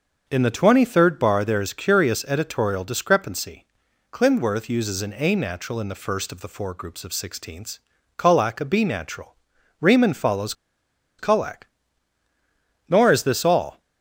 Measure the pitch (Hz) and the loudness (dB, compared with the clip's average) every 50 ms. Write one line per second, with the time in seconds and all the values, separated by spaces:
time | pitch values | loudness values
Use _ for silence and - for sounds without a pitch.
0 | _ _ _ _ _ _ 139 131 123 117 - - - 202 240 269 247 - - 175 | _ _ _ _ _ _ -2 0 0 0 0 4 4 6 6 6 4 4 4 4
1 | 170 175 156 - 120 110 101 101 104 107 110 101 101 98 - - - - 202 196 | 4 4 4 2 2 2 2 2 0 0 0 -2 -2 -6 -8 -6 0 2 2 4
2 | 170 123 110 - - - 139 143 160 - - - 110 101 98 95 92 98 120 - | 4 2 0 -2 -4 -4 -4 -4 -4 -4 -4 -2 -2 -2 -2 -4 -6 -6 -8 -8
3 | - - 196 196 - - 95 - - 92 80 - _ _ _ _ _ _ _ _ | 0 0 0 0 0 -6 -10 -10 -10 -12 -14 -20 _ _ _ _ _ _ _ _
4 | _ _ - - 233 269 269 226 123 107 101 113 - - 120 117 113 107 95 92 | _ _ -4 0 2 2 2 2 0 0 -2 -2 -4 -4 -4 -2 -2 -4 -4 -6
5 | 104 101 104 - 143 170 208 196 123 90 87 92 - - 117 113 107 98 95 - | -6 -8 -6 -2 -2 0 0 0 -2 -4 -6 -10 -10 -8 -8 -6 -6 -8 -8 -8
6 | - - 98 95 - - - 92 - - - - 104 95 90 - - 85 - - | -6 -6 -4 -4 -6 -8 -10 -14 -14 -16 -10 -8 -8 -8 -8 -10 -14 -14 -14 -14
7 | - 92 - - - 95 - - - - 80 87 107 - - _ _ _ _ _ | -14 -10 -10 -10 -10 -10 -14 -14 -16 -16 -16 -16 -14 -16 -16 _ _ _ _ _
8 | _ _ _ - - 175 175 147 107 113 - - 147 139 190 214 226 175 113 87 | _ _ _ 2 4 4 4 4 2 -2 -4 -8 -4 -2 0 0 2 0 -2 -4
9 | 78 - - - - _ _ _ _ _ _ _ _ _ _ _ 151 180 247 254 | -6 -10 -12 -14 -16 _ _ _ _ _ _ _ _ _ _ _ 4 4 6 6
10 | 127 180 143 - - 117 101 98 101 107 - _ _ _ _ _ _ _ _ _ | 4 2 0 0 0 0 0 0 -4 -8 -8 _ _ _ _ _ _ _ _ _
11 | _ _ _ _ - - 214 202 - - - _ - _ _ _ _ _ _ _ | _ _ _ _ 0 0 0 0 0 -6 -10 _ -20 _ _ _ _ _ _ _
12 | _ _ _ _ _ _ _ _ _ _ _ _ _ _ _ _ _ _ 165 202 | _ _ _ _ _ _ _ _ _ _ _ _ _ _ _ _ _ _ 4 6
13 | 240 220 156 - - 139 120 - - 170 175 135 78 69 - _ _ _ _ _ | 6 6 4 4 2 -2 -2 0 2 2 2 2 0 -4 -12 _ _ _ _ _